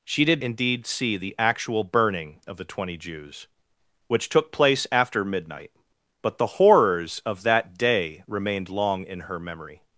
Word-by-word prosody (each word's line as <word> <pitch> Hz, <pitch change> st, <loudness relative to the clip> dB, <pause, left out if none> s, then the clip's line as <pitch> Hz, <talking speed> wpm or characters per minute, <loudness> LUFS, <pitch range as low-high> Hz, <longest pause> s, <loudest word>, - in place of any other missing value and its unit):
She 150 Hz, -, +1 dB
did 165 Hz, -3 st, +3 dB
indeed, 125 Hz, 0 st, -2 dB
see 115 Hz, -5 st, -1 dB
the 95 Hz, +1 st, -9 dB
actual 110 Hz, -1 st, 0 dB
burning 95 Hz, -7 st, -1 dB
of -, -, -13 dB
the -, -, -11 dB
twenty 90 Hz, -4 st, -8 dB
Jews, 80 Hz, -3 st, -14 dB, 0.6 s
which 115 Hz, -, -1 dB
took 155 Hz, -1 st, +2 dB
place 135 Hz, -3 st, +3 dB
after 125 Hz, -4 st, +2 dB
midnight; 80 Hz, -7 st, -8 dB, 0.5 s
but -, -, -4 dB
the -, -, +1 dB
horrors 90 Hz, -, +5 dB
of 105 Hz, -5 st, -6 dB
that 115 Hz, -6 st, +1 dB
day 95 Hz, -8 st, 0 dB
remained 100 Hz, -2 st, -4 dB
long 95 Hz, -1 st, -2 dB
in 95 Hz, -2 st, -12 dB
her 90 Hz, 0 st, -9 dB
memory. 85 Hz, -2 st, -13 dB
100 Hz, 160 wpm, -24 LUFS, 90-120 Hz, 0.6 s, horrors